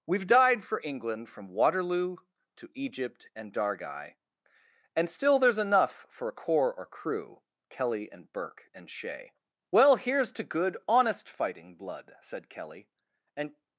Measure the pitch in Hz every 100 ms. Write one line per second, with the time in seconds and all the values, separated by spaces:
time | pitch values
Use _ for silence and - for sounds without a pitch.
0 | - 190 190 240 254 240 180 214 151 135
1 | 113 110 117 - 95 92 135 180 180 175
2 | 180 175 _ _ _ - 117 127 135 -
3 | 123 _ - 110 107 107 104 95 76 71
4 | 73 _ _ _ _ _ _ _ _ -
5 | 170 - 285 277 254 214 202 202 135 -
6 | - - 117 - - 160 127 92 90 -
7 | 165 113 64 - _ _ _ - 123 110
8 | 104 90 - 101 82 - _ 92 87 -
9 | 95 65 - _ _ _ _ 196 285 247
10 | 247 277 240 - - 160 185 170 - 240
11 | 233 - - - 107 85 85 85 95 78
12 | - - - 98 85 - 80 85 104 _
13 | _ _ _ - 151 _ _